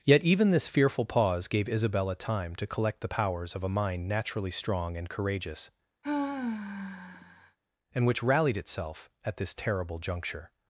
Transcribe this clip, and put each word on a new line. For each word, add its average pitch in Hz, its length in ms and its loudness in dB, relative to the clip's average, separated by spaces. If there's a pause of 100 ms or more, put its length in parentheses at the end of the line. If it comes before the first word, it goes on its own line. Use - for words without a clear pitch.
Yet 143 200 8
even 190 260 6
this 170 180 6
fearful 139 380 4
pause 92 420 2
gave 107 220 0
Isabella 101 460 0
time 92 400 -4
to 101 120 -6
collect 110 340 -2
the 107 80 -6
powers 90 480 -2
of 92 80 -4
a 95 60 0
mind 95 380 0
naturally 104 440 -2
strong 87 460 -2
and 87 120 -8
courageous, 98 640 -4 (2250)
and 123 120 4
which 120 160 2
rallied 135 360 2
itself 82 500 -6 (160)
at 104 140 -6
this 98 160 -4
terrible 90 440 -4
juncture. 85 540 -8 (180)